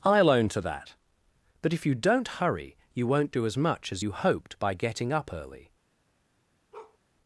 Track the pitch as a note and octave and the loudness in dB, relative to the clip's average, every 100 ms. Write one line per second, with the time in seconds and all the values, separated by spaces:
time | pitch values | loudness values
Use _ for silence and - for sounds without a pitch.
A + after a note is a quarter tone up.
0 | G3 G#3 E3 B2+ G#2+ G#2+ F2 C#2+ - _ | 6 6 8 6 4 0 -4 -8 -12 _
1 | _ _ _ _ _ _ D#3+ E3 D3+ B2+ | _ _ _ _ _ _ -4 -2 -2 0
2 | F3+ B3+ A#3 - F3 F2+ C#2 _ _ - | 2 2 -2 -4 -2 -2 -8 _ _ -4
3 | A#2+ C#3+ D3 C3 A2+ A#2 D#3+ B2+ - F#2+ | 0 0 0 -2 -2 -2 -2 -2 -6 -6
4 | G#2 - F#3 G#2+ - - G#2 F#2+ A#2 A2 | -6 -2 0 0 -6 -4 -4 -2 -4 -4
5 | A#2+ D#3 - E2+ C2+ C2 - _ _ _ | -4 -4 -6 -12 -12 -18 -20 _ _ _
6 | _ _ _ _ _ _ _ G#4+ A4 _ | _ _ _ _ _ _ _ -20 -20 _
7 | _ _ | _ _